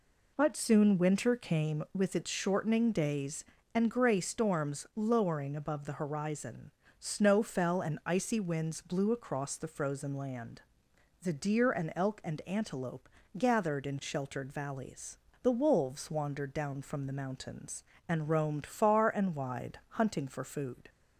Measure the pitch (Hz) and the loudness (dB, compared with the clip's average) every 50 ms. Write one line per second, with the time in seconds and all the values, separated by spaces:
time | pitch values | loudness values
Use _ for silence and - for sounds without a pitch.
0 | _ _ _ _ _ _ _ - 285 302 302 - - - 226 208 208 208 202 170 | _ _ _ _ _ _ _ 2 2 2 2 -2 2 6 6 8 8 8 6 6
1 | 180 185 196 196 - 240 240 240 - - 170 156 151 156 151 151 160 _ - 190 | 6 4 4 4 4 2 2 2 0 0 0 0 2 0 -2 -4 -4 _ -2 -2
2 | 196 175 - 175 - - - - - 202 190 208 - 214 226 226 233 233 208 175 | -2 0 0 -4 -4 -4 -6 -4 0 2 2 2 2 2 2 4 2 2 2 2
3 | 151 147 147 143 139 139 151 - - - _ _ _ _ _ 226 233 220 - 247 | 0 0 0 -2 -4 -6 -8 -10 -14 -16 _ _ _ _ _ 2 2 2 4 4
4 | 247 247 214 185 165 - - - 226 208 185 160 151 147 143 - - - _ 220 | 4 6 4 4 0 -4 -2 0 2 2 2 2 0 -2 -4 -6 -10 -10 _ -4
5 | 214 220 233 233 208 175 160 147 139 139 143 156 147 - 151 143 143 151 139 - | 0 2 4 4 4 2 0 -2 -2 -4 -6 -6 -4 -4 -4 -4 -6 -8 -6 -4
6 | 156 139 151 151 151 156 151 - - 123 123 127 117 - _ _ _ - _ _ | -4 -4 -4 -4 -4 -4 -6 -6 -8 -12 -12 -12 -16 -18 _ _ _ -20 _ _
7 | - - - - 208 202 196 208 233 - - - 175 170 175 185 139 147 147 - | -10 -10 0 4 6 6 6 6 4 0 0 0 0 2 0 0 -2 -2 -4 -4
8 | _ - 170 196 - - 233 220 196 170 170 160 160 160 151 - - - 185 180 | _ 0 0 0 0 0 -2 -2 -2 -2 -2 -2 -2 -4 -6 -8 -8 -4 0 0
9 | 196 208 233 233 - - 143 131 139 - - - - - - - 151 139 139 135 | 2 2 0 -2 -4 -6 -4 -4 -4 -6 -8 -8 -10 -10 -4 -4 -2 -2 -2 -4
10 | - 143 139 139 139 135 127 120 117 117 120 - - _ _ _ _ _ _ _ | -4 -6 -6 -6 -6 -8 -8 -10 -10 -12 -16 -18 -20 _ _ _ _ _ _ _
11 | _ _ _ _ - 185 156 135 - 196 208 233 240 254 - - 170 156 - 170 | _ _ _ _ -4 -4 -4 -2 0 0 4 4 4 4 2 0 -2 -4 -2 0
12 | 180 208 208 - - 165 156 139 - - 185 214 220 - - 131 131 120 - - | -2 -2 -2 -4 -6 -6 -6 -6 -6 -4 -4 -4 -4 -4 -6 -6 -6 -6 -8 -12
13 | _ - _ - _ _ - 180 247 247 240 220 175 160 147 139 135 139 139 139 | _ -20 _ -20 _ _ -4 0 2 4 4 2 2 0 -2 -2 -4 -4 -6 -6
14 | - - - 151 139 - - 143 135 131 147 151 143 143 139 135 - - - - | -6 -4 -4 -4 -4 -4 -6 -8 -8 -6 -8 -8 -6 -6 -8 -8 -10 -12 -14 -14
15 | - - - _ _ _ _ _ - 247 247 233 285 311 269 180 139 131 131 - | -16 -16 -16 _ _ _ _ _ 0 2 2 4 4 4 4 4 2 0 -4 -10
16 | - - 156 156 147 143 139 143 143 135 - - 147 143 135 143 135 - - 143 | -10 -6 -4 -4 -2 -4 -4 -6 -6 -6 -4 -6 -4 -4 -6 -8 -8 -8 -6 -6
17 | 139 135 135 143 135 131 131 - - - 117 - - - - - _ _ _ - | -6 -6 -6 -6 -6 -8 -8 -10 -10 -12 -12 -12 -12 -14 -14 -14 _ _ _ -20
18 | _ - 165 160 151 147 160 160 156 151 151 147 - - - - 220 214 214 220 | _ -4 -2 -2 0 2 2 2 2 0 -2 -4 -6 -8 0 4 6 6 6 6
19 | 220 220 - 208 196 185 156 143 135 127 127 123 123 - - - _ _ - - | 4 4 2 2 0 0 0 -4 -4 -4 -4 -6 -6 -8 -12 -14 _ _ 0 0
20 | 226 214 - 165 139 135 - - 135 - - 147 143 127 123 - - - _ _ | 0 0 0 -2 -4 -4 -6 -10 -10 -8 -6 -6 -6 -6 -8 -12 -18 -20 _ _
21 | _ _ _ | _ _ _